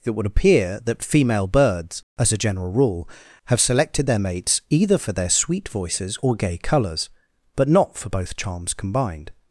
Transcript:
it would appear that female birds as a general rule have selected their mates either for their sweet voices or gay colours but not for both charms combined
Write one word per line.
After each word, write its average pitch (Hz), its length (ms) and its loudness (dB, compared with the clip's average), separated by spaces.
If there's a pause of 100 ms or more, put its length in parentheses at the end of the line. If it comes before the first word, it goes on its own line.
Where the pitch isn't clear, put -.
it 120 80 -2
would 107 140 -4
appear 107 600 4
that 117 180 -4
female 117 440 2
birds 95 540 2 (160)
as 113 160 2
a 107 40 -2
general 92 340 -2
rule 98 360 2 (380)
have 120 160 2
selected 139 460 2
their 123 120 2
mates 90 520 -2
either 190 260 4
for - 160 -4
their 90 180 -2
sweet - 380 -2
voices 95 540 -6
or 123 140 0
gay 90 220 -4
colours 98 520 -2 (460)
but 135 120 2
not 170 300 2
for - 120 -12
both 92 280 -6
charms 87 360 -8
combined 98 580 -6 (200)